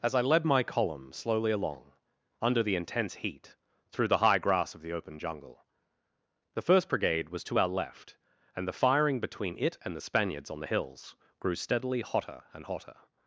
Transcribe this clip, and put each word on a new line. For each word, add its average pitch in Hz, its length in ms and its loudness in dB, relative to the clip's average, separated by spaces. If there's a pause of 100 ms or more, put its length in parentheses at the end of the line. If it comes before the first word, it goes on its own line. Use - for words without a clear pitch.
As 120 120 0
I 127 60 4
led 151 240 4
my 135 180 4
column 73 500 -2
slowly 110 380 0
along, 82 400 -2 (500)
under 117 220 2
the 104 120 2
intense 92 400 -2
heat, - 400 -10 (360)
through 120 160 0
the 101 100 4
high 101 220 6
grass 90 340 2
of 78 80 -16
the 82 100 -8
open 80 280 -6
jungle, 71 440 -10 (920)
the - 80 -2
First 185 260 6
Brigade 85 400 2
was 85 140 -6
to 117 160 0
our 95 100 4
left, 90 480 -6 (400)
and 92 100 -4
the 90 60 -2
firing 139 480 2
between 98 380 -6
it 143 240 -2
and 87 120 -6
the 78 60 -6
Spaniards 87 500 -2
on 76 100 -8
the 76 60 -6
hills 73 520 -4 (240)
grew - 160 0
steadily 123 460 -2
hotter - 500 -4
and 78 140 -14
hotter. - 280 -8 (340)